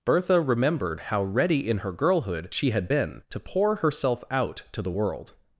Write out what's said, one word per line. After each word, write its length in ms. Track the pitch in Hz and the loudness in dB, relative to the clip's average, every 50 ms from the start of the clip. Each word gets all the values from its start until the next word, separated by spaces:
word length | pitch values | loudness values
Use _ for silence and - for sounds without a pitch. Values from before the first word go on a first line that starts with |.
| _ | _
Bertha 380 | - 139 180 180 - 185 175 | 4 2 2 4 4 4 4
remembered 580 | 156 135 120 117 127 147 175 135 95 85 80 80 | 4 4 2 4 4 2 2 0 -2 -4 -4 -6
how 240 | - - 110 101 98 | -4 -2 0 0 0
ready 460 | 95 98 120 151 180 160 139 - 107 | 0 0 0 2 2 2 0 2 0
in 100 | 110 95 | -2 0
her 120 | - 98 | -2 -6
girlhood 600 | 87 - 139 170 190 170 113 101 87 80 82 - | -4 0 2 2 2 2 0 -2 -4 -4 -6 -6
she 200 | - - - 131 | -4 0 0 0
had 180 | 107 107 90 | 0 0 0
been 360 | 90 143 147 104 78 62 57 - _ | 0 0 0 0 -2 -6 -14 -16 _
to 80 | - 107 | -12 -12
pour 380 | - - - 185 202 214 214 | -12 -4 -2 0 2 2 0
herself 460 | - - 156 - - - 131 120 - - _ | 2 0 0 0 2 0 0 0 -2 -4 _
out 320 | 131 135 120 76 - - - - | -2 -2 -2 -2 -4 -10 -16 -10
to 100 | - 113 | -8 -6
the 100 | 92 92 | -4 -4
world. 440 | 87 101 107 95 76 67 - - - _ _ _ _ | -2 0 0 -2 -2 -4 -10 -16 -20 _ _ _ _